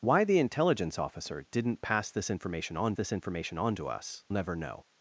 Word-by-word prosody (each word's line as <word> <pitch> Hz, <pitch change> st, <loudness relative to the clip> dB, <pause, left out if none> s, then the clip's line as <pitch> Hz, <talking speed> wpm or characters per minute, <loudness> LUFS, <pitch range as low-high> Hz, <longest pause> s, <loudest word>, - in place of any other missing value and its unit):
Why 190 Hz, +5 st, +7 dB
the 200 Hz, -4 st, +6 dB
intelligence 145 Hz, -, +3 dB
officer -, -, -5 dB
didn't 120 Hz, -1 st, 0 dB
pass 105 Hz, -2 st, +2 dB
this 105 Hz, 0 st, -2 dB
information 90 Hz, -4 st, -4 dB
on 110 Hz, -2 st, +1 dB
this 105 Hz, 0 st, -2 dB
information 90 Hz, -4 st, -4 dB
on -, -, +1 dB
to -, -, -6 dB
us -, -, -7 dB
Never 95 Hz, -3 st, -1 dB
know. 80 Hz, -2 st, -7 dB
105 Hz, 190 wpm, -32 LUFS, 90-120 Hz, -, Why